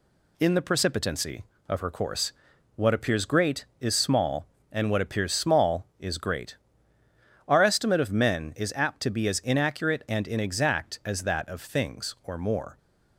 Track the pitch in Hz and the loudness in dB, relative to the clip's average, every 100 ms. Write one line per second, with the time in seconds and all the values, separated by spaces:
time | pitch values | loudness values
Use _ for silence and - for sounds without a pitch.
0 | _ _ _ _ 165 180 175 170 175 - | _ _ _ _ 2 2 0 0 2 0
1 | 95 76 80 60 - _ - 98 90 - | -2 -4 -6 -8 -14 _ -4 -4 -4 -4
2 | 85 - - _ _ _ _ - 113 110 | -4 -2 -6 _ _ _ _ 0 2 2
3 | - 110 95 156 170 135 - _ 117 - | 0 0 2 2 2 -2 -10 _ -2 0
4 | - 131 80 73 - _ _ 110 107 101 | 2 2 2 -4 -8 _ _ -2 2 2
5 | 95 104 92 - 165 160 90 87 - _ | 0 -2 -2 -2 4 4 4 0 -6 _
6 | 95 85 98 76 57 - _ _ _ _ | -8 -4 -4 -4 -6 -18 _ _ _ _
7 | _ _ _ _ - 151 208 - 226 180 | _ _ _ _ 2 6 6 4 2 2
8 | 117 104 120 85 78 82 104 - 147 - | 2 2 2 2 -4 -6 -6 -2 -4 -2
9 | 127 107 107 95 123 135 147 - 160 156 | -4 0 0 -2 0 0 0 -2 -2 -2
10 | - 110 98 110 104 95 151 90 - - | -2 -4 -2 -2 -2 0 0 0 -6 -10
11 | 104 95 95 80 78 87 - 143 85 - | -6 -4 -2 -2 -4 -10 -4 -2 -2 -6
12 | - - - 87 92 104 - - _ _ | -10 -10 -10 -4 -2 -2 -4 -16 _ _
13 | _ | _